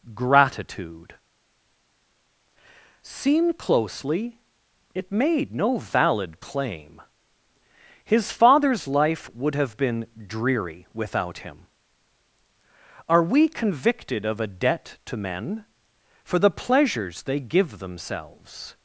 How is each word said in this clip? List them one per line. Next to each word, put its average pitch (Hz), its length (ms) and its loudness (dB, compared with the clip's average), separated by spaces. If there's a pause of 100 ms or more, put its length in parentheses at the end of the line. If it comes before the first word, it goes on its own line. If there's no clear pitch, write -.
(120)
Gratitude! 107 1000 2 (1900)
seen 330 500 0
closely, 156 840 -2 (560)
it 185 160 -6
made 233 420 0
no 208 240 0
valid 110 640 0
claim: 87 640 -8 (1040)
his 220 280 2
father's 262 540 4
life 151 480 0
would 135 200 -2
have 139 220 -2
been 117 300 -2 (200)
dreary 104 680 -2
without 101 460 -4
him: 85 280 -16 (1400)
are 170 140 4
we 269 260 2
convicted 151 760 -2
of 107 160 -4
a 110 60 0
debt 123 580 -4
to - 120 -8
men 107 480 -6 (600)
for - 140 -2
the 185 120 4
pleasures 220 720 0
they 135 160 -4
give 135 400 -2
themselves? 90 960 -12 (100)